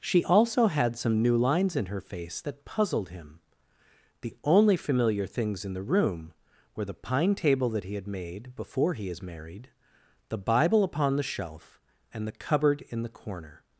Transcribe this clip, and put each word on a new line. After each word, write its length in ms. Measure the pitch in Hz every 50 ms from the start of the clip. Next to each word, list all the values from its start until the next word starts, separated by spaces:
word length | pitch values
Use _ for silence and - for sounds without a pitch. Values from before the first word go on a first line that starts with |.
| -
She 220 | - - 180 -
also 440 | - 175 202 233 233 - 254 233
had 300 | 196 156 147 123 120 117
some 240 | - - 120 110 110
new 140 | 113 120 120
lines 400 | 117 120 127 147 175 196 185 160
in 120 | 143 101
her 120 | 87 101 98
face 400 | - _ - 87 85 80 - -
that 260 | - - - _ _
puzzled 440 | - - - 214 - 156 113 95 -
him. 300 | 92 90 76 76 76 - _ _ _ _ _ _ _ _ _ _ _ _ _ _ _ _
The 160 | - 117 - _ -
only 340 | 147 165 202 220 214 190
familiar 480 | 160 - - 131 123 120 113 107 101 98
things 400 | 90 - - 113 107 104 90 -
in 80 | 95 92
the 80 | 92
room 520 | 98 110 160 208 175 110 87 82 80 82 - _ _ _ _ _ _ _ _
were 100 | - 104
the 80 | 95 92
pine 400 | _ - - 127 135 165 196 202
table 360 | - - 147 135 131 131 120
that 140 | 110 104 87
he 120 | 92 104
had 120 | 101 92
made 480 | 101 101 95 90 85 87 104 123 127 127
before 380 | - 107 - - 131 139 180 160
he 160 | 110 104 92
is 140 | 87 - 95
married, 460 | 90 85 80 78 80 87 104 127 - _ _ _ _ _ _ _ _ _ _ _ _
the 80 | 117
Bible 460 | 104 95 120 113 123 143 175 214 214 202
upon 320 | 175 - 151 147 139 139
the 80 | 139 143
shelf, 560 | - - - 92 80 78 78 - - _ _ _ _ _ _ _ _ -
and 140 | 113 107
the 40 | 110
cupboard 540 | - _ - - 160 139 147 147 147 143 - _
in 120 | 120 117
the 80 | 117 113
corner. 540 | 113 - - 110 98 87 80 76 73 - _ _ _